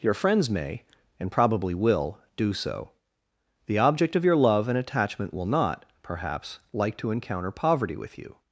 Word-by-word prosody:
Your - - +3
friends 195 - +3
may, 85 -10 -4 0.4
and 95 - -5
probably 110 -6 +2
will, 110 +6 +1 0.2
do 105 -2 0
so - - -6 0.8
the 105 - +2
object 155 +7 +4
of 180 - -1
your 175 -1 +6
love 115 -6 +5
and 125 0 +1
attachment 105 -5 -2
will 90 -1 -5
not, - - 0 0.2
perhaps, - - -7
like 105 +1 -1
to 115 - -4
encounter 95 -5 -4
poverty 160 +1 0
with - - -12
you. - - -16
110 Hz, 170 wpm, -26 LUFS, 100-140 Hz, 0.8 s, your